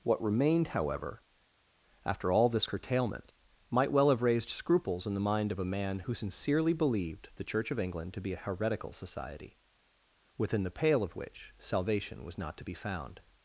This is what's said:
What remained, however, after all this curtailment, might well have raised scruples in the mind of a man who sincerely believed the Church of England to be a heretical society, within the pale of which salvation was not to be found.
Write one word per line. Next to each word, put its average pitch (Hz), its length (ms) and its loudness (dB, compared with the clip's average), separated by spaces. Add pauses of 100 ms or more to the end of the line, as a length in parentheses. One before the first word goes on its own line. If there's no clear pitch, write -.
What - 180 2
remained, 143 480 2
however, 73 520 -2 (840)
after 92 260 0
all 113 160 6
this 117 200 2
curtailment, 123 640 -2 (400)
might 135 220 2
well 139 160 6
have 123 120 4
raised 117 280 2
scruples 101 580 0
in 101 80 0
the 98 60 0
mind 104 300 2
of 95 80 -2
a 92 60 0
man 98 360 -2
who 113 160 -4
sincerely 151 600 0
believed 113 640 0
the 98 100 -8
Church - 260 -2
of 123 100 -2
England 90 340 -4
to 98 60 -6
be 95 120 -4
a 90 100 -8
heretical 104 500 -4
society, - 640 -10 (840)
within 104 240 2
the 92 80 -2
pale 151 320 2
of 90 140 -6
which - 420 -12
salvation 104 680 -2
was - 140 -8
not 78 180 -6
to - 80 -14
be 90 100 -8
found. 87 460 -8 (240)